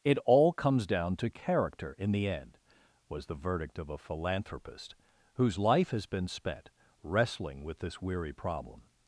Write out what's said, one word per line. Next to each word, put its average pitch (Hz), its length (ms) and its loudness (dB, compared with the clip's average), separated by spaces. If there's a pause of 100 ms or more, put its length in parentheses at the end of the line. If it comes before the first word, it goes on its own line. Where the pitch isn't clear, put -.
"It 143 220 4
all 147 280 8
comes 131 340 2
down 90 300 2
to 117 120 -2
character 110 720 -2
in 101 120 0
the 101 180 2
end," 69 300 -8 (500)
was 76 180 -8
the 82 80 -6
verdict 80 440 -4
of 76 100 -8
a 73 100 -8
philanthropist - 960 -6 (400)
whose 110 240 2
life 127 320 4
has 107 160 -4
been 92 220 -4
spent - 420 -8 (320)
wrestling 78 640 -2
with 78 140 -8
this - 220 -8
weary 87 320 -4
problem. 71 560 -8 (180)